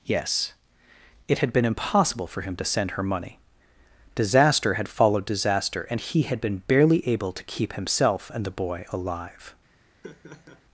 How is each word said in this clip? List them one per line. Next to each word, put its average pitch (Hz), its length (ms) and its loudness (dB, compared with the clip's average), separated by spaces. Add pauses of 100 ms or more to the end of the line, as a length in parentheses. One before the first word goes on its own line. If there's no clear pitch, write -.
Yes. - 480 -4 (720)
It 143 120 2
had 131 140 0
been 120 120 4
impossible - 640 0
for - 140 -8
him 92 160 -6
to 92 80 -6
send 98 260 -2
her 98 120 -4
money. 95 380 -6 (760)
Disaster 120 580 4
had 101 160 -4
followed 104 360 4
disaster 98 640 -2
and 117 100 -4
he - 240 0
had 120 180 -2
been 98 260 -2
barely 151 400 6
able 104 240 0
to - 140 -12
keep - 280 -4
himself 101 600 0
and 117 100 -4
the 95 80 -4
boy 90 400 -6
alive. 87 640 -8 (1200)